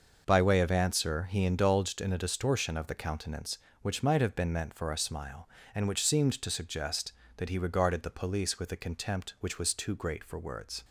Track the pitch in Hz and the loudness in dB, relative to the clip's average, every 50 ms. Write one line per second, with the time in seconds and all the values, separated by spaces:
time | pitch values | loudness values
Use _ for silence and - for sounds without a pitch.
0 | _ _ - _ _ - 98 92 92 98 98 92 87 85 92 90 90 90 - - | _ _ -20 _ _ 6 6 8 8 8 8 6 6 6 4 4 4 2 2 0
1 | - 85 78 78 92 90 98 101 95 90 90 90 101 98 95 101 95 - - - | -2 0 -2 -2 -2 -2 0 2 2 2 4 4 6 6 6 4 2 0 -4 -4
2 | 95 95 92 87 92 87 - - - 131 139 - - - 80 80 78 - - - | -2 -2 -2 -2 -2 -4 -4 -2 0 0 0 0 0 -2 -4 -4 -4 -6 -8 -6
3 | - 82 78 78 - 80 78 73 76 - - - _ - _ _ - 101 - - | -4 -6 -6 -6 -6 -8 -8 -8 -8 -10 -10 -12 _ -20 _ _ -6 -6 -4 0
4 | - 139 156 156 127 101 - - 90 85 82 85 80 73 - - 85 78 76 78 | 0 2 4 4 2 0 0 0 0 0 0 -2 -4 -6 -8 -6 -6 -4 -4 -4
5 | - - 80 76 71 69 69 80 87 _ - - - - - 104 101 101 98 - | -4 -4 -6 -8 -8 -10 -14 -16 -18 _ -20 -20 -20 -8 -4 -2 -2 -2 0 0
6 | - - 151 151 147 135 - - - - - - 85 - - 82 73 73 76 - | 0 2 2 4 4 2 0 0 -6 -6 -6 -6 -6 -6 -6 -6 -4 -4 -4 -4
7 | - - - - - - - - 92 87 92 92 90 87 87 95 92 90 87 82 | -6 -8 -12 -16 -20 -20 -8 -6 -6 -4 -2 -2 -2 0 2 4 4 4 4 0
8 | - 98 - - - 90 98 101 95 - - - 92 - 90 - - 87 82 - | -4 -8 -8 -6 -6 -2 -2 -2 -2 -2 -4 -6 -6 -8 -8 -8 -6 -8 -8 -6
9 | - - 101 92 - - - _ - - - - 87 - - - - - 98 - | -4 -4 -4 -4 -4 -8 -10 _ -6 -6 -4 -2 -4 -4 -4 -4 -4 -6 -6 -4
10 | - 82 76 - - - - 80 87 78 62 50 - - - - - _ | -4 -6 -6 -6 -10 -12 -12 -10 -8 -8 -10 -10 -12 -12 -14 -14 -12 _